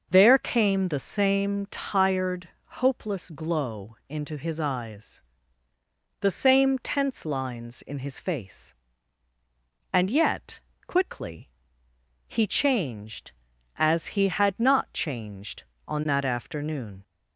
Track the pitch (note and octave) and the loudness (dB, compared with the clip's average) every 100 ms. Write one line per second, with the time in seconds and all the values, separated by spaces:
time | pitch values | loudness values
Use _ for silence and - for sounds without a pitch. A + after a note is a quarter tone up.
0 | _ F#3 G#3 C4+ - A#3+ G#3 G3 F#3 C#3 | _ 6 8 6 4 2 2 2 0 -2
1 | - - G3 G3 G3+ G3+ G3+ - - G3 | -4 0 2 2 0 -2 -4 -6 0 4
2 | F#3+ F#3 F#3 F3+ - _ _ - B3+ - | 4 2 0 -4 -8 _ _ 2 2 2
3 | G#3+ G3 - D3 D#3+ E3 B2+ G#2+ G#2 A2+ | -4 -4 -6 -6 0 0 0 -6 -10 -14
4 | _ D3+ D3 D3+ D#3+ D#3 D3 B2+ A2+ G#2+ | _ -6 -4 -4 -4 -2 -2 -2 -6 -12
5 | - - _ _ _ _ _ _ _ _ | -16 -20 _ _ _ _ _ _ _ _
6 | _ _ G3+ - C4 C4 C4+ C4 - C#4+ | _ _ -2 2 4 4 4 0 -2 0
7 | C#4 - D#3 C3+ C3 A#2+ A#2 - - C#3+ | -2 -2 -4 -2 -2 -6 -8 -10 -8 -6
8 | C3+ - - D3 G2 - - _ _ _ | -6 -6 -4 -4 -6 -14 -16 _ _ _
9 | _ _ _ _ _ _ _ _ _ F3+ | _ _ _ _ _ _ _ _ _ 0
10 | F#3 C4+ D#4+ F#2+ - - _ _ - F4+ | 2 2 0 -2 -8 -18 _ _ -2 0
11 | - - G2+ E2 - _ _ _ _ _ | 0 -6 -8 -10 -16 _ _ _ _ _
12 | _ _ _ - G#3+ - C#4+ B3 C#3+ G#2+ | _ _ _ -2 0 2 2 2 -2 -6
13 | G#2+ - - _ _ _ _ - D#3 E3 | -10 -12 -14 _ _ _ _ 0 2 2
14 | - G3+ G3 - G3+ G3 A#3+ C#4 - - | 0 0 0 2 0 2 2 2 0 -6
15 | - B2 G#2+ G2 G2+ - _ _ - D3+ | -4 -4 -6 -10 -10 -12 _ _ -6 -2
16 | D3+ C#3 C#3 A#2+ - D3 D3+ D3+ A2 F#2+ | 0 0 0 -2 -4 -6 -4 -4 -6 -12
17 | - _ _ | -18 _ _